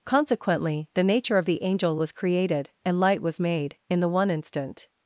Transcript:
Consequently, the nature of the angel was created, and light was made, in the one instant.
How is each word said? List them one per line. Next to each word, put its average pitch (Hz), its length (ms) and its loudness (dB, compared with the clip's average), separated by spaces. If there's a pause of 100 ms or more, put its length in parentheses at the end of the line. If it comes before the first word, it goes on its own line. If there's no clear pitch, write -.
Consequently, 165 920 0
the 180 80 2
nature 208 340 2
of 175 80 2
the 175 160 0
angel 185 340 0
was 156 160 -2
created, 180 600 -2 (120)
and 180 160 0
light 190 220 2
was 165 180 -4
made, 170 380 -2 (100)
in 175 120 0
the 175 100 2
one 185 220 2
instant. 151 560 -6 (180)